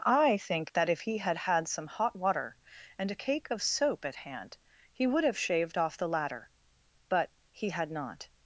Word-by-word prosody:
I 275 -3 +7
think 170 -5 -3
that 170 -1 +4
if 170 - +2
he 220 -1 -2
had 175 -5 0
had 165 -3 +2
some 160 -1 -3
hot 220 +8 -1
water 190 0 0 0.4
and 195 +1 -2
a - - -5
cake 275 +8 -2
of 230 -4 -2
soap 290 +6 +2
at - - -4
hand - - -11 0.3
he 255 - 0
would 300 +6 +3
have 285 -6 +3
shaved 170 -1 +1
off 160 -2 +1
the 175 -2 -2
latter; 145 -8 -2 0.6
but - - +3 0.2
he 210 - -4
had 165 -4 -3
not. 150 -5 -7
185 Hz, 200 wpm, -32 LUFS, 165-225 Hz, 0.6 s, I